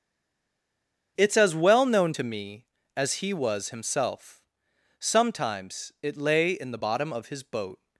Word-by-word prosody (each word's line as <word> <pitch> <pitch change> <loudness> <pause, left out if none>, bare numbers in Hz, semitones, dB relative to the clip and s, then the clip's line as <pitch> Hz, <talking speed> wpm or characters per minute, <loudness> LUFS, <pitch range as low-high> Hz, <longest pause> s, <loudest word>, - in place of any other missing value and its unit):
It's 205 +3 +4
as 205 -6 +6
well 210 +11 +6
known 190 -9 +3
to 140 -3 -5
me 105 -1 -9 0.3
as 135 +6 -1
he 195 +1 -3
was 105 - -3
himself. 115 -4 -4 0.6
Sometimes 150 - -1
it 145 0 -5
lay 155 +4 +2
in 130 -8 -8
the 115 - -8
bottom 115 +7 -3
of 115 -1 -8
his 140 -2 -10
boat. 125 -8 -8
145 Hz, 145 wpm, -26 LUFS, -, 0.6 s, as